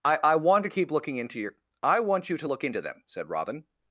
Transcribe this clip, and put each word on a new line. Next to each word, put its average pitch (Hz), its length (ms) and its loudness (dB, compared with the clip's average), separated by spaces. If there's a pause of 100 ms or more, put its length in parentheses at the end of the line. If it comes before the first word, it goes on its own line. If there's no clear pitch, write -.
I 151 200 4
I 156 120 6
want 180 280 4
to 202 60 -4
keep 180 240 0
looking 143 260 -2
into 117 240 -6
your." 104 140 -6 (280)
"I 175 160 4
want 196 300 0
you 165 80 -2
to 151 100 -8
look 135 180 -4
into 107 200 -4
them," 69 240 -10
said 80 240 -10
Robin. 104 340 -6 (260)